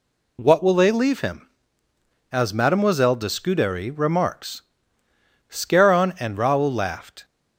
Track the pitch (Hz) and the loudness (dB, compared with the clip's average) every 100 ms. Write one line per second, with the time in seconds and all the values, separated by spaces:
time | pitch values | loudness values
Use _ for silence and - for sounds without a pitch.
0 | _ _ _ - 120 160 185 180 190 226 | _ _ _ -2 2 4 4 4 2 2
1 | 262 269 98 78 _ _ _ _ _ _ | 0 -2 -6 -8 _ _ _ _ _ _
2 | _ _ _ 127 117 107 127 190 208 156 | _ _ _ -2 -2 0 2 2 0 2
3 | 123 123 104 - 180 180 104 90 104 147 | 2 0 -4 -6 -4 -2 -2 -2 -8 -4
4 | 151 170 151 - - - _ _ _ _ | -2 0 -2 -6 -16 -16 _ _ _ _
5 | _ _ _ _ _ - - 170 196 180 | _ _ _ _ _ -14 0 4 4 4
6 | 185 180 117 98 123 143 143 120 92 82 | 0 -4 -8 -2 0 0 0 -2 -4 -6
7 | - - _ _ _ | -16 -20 _ _ _